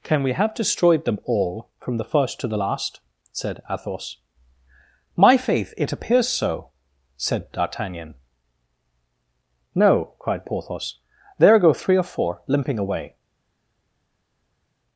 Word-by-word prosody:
"Can 150 -3 +1
we 130 -1 0
have 215 +7 0
destroyed 170 -7 +3
them 105 - -1
all, 110 -2 -2
from 125 -2 -5
the 110 - -4
first 140 +1 0
to 125 - -3
the 110 -2 -3
last?" 100 -2 -3 0.3
said - - -6
Athos. - - -7 1.0
"My 245 +9 +8
faith, 255 - -1
it - - -2
appears 245 0 +2
so!" - - -2 0.5
said 65 - -3
D'Artagnan. 85 -3 -5 1.6
"No," 205 +2 +3
cried - - -4
Porthos; - - -6 0.4
"there 220 - +9
go 165 -4 +7
three 185 +5 +1
or 185 - +3
four, 85 - -4
limping 140 -4 0
away." 100 0 -4
135 Hz, 125 wpm, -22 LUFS, -, 1.6 s, there